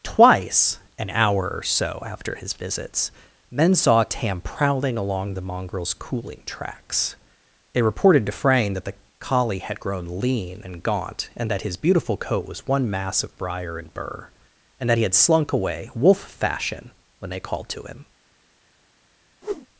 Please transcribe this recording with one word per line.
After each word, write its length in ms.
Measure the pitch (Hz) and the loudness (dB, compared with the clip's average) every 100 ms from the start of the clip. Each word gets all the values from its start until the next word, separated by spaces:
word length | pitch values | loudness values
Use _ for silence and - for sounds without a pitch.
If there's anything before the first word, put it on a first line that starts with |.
Twice, 760 | - - 233 113 92 - - - - - | -4 8 8 8 2 0 0 -2 -14 -8
an 120 | 101 | -4
hour 400 | 107 107 101 87 | 2 2 2 0
or 140 | 82 | -4
so 400 | - - 85 90 | -4 -2 -2 -4
after 300 | - - - | -10 -8 -8
his 180 | - 98 | -8 -8
visits, 580 | - 95 - - - - - - _ _ | -8 -6 -6 -6 -4 -6 -8 -20 _ _
men 240 | 123 170 | 2 4
saw 280 | 185 - 117 | 4 6 6
Tam 380 | 113 - 110 92 | 4 -2 -2 -4
prowling 560 | - - 143 139 135 117 | -6 -2 0 2 0 -2
along 380 | 98 95 101 | -2 -2 -2
the 60 | 95 | -4
mongrel's 520 | 92 92 92 98 87 | -6 -6 -4 -4 -4
cooling 480 | - - 123 - - | -6 -4 -6 -6 -12
tracks. 720 | - - - - _ - - - _ _ _ _ _ | -12 -10 -10 -10 _ -4 -4 -8 _ _ _ _ _
They 80 | - | 2
reported 440 | 113 - 196 151 | 2 6 6 6
to 60 | 104 | 4
Frayne 420 | - 139 131 104 | 0 2 4 2
that 120 | 92 | -2
the 100 | 101 - _ _ | -6 -12 _ _
collie 400 | - 127 120 95 | 0 0 2 -2
had 220 | - 101 | -6 -6
grown 420 | 98 95 87 90 | -4 -4 -4 -2
lean 400 | 123 123 90 90 | -2 -2 -4 -10
and 180 | 92 87 | -12 -6
gaunt 480 | 113 101 87 - - - | -2 -2 -4 -8 -12 -6
and 140 | 113 | -4
that 120 | 101 | -2
his 140 | 101 87 | -4 0
beautiful 400 | 156 180 - 101 | 2 2 2 -4
coat 300 | - 104 90 | 0 -2 -2
was 200 | 92 - | -10 -2
one 240 | 135 120 | 0 0
mass 320 | 98 95 - | -2 -2 -4
of 140 | - - | -6 -6
briar 420 | 92 90 87 82 | -6 -4 -6 -8
and 160 | 82 | -10
burr; 340 | - - - - _ _ _ _ _ | -10 -8 -10 -14 _ _ _ _ _
and 80 | 120 | 0
that 100 | 117 | 2
he 60 | |
had 140 | 104 - | 2 2
slunk 360 | - 160 151 | 4 4 4
away, 380 | 127 92 80 104 117 | 0 0 -4 -8 4
wolf 240 | 151 196 | 6 4
fashion, 720 | - - 90 - - - - _ _ _ | 0 -4 -2 -2 -6 -8 -14 _ _ _
when 120 | 92 | -8
they 100 | 92 | -8
called 300 | - 80 78 | -6 -6 -6
to 140 | - | -10
him. 220 | - - - _ _ _ _ _ _ _ _ _ _ _ _ _ 415 - - | -10 -14 -18 _ _ _ _ _ _ _ _ _ _ _ _ _ -10 -10 -10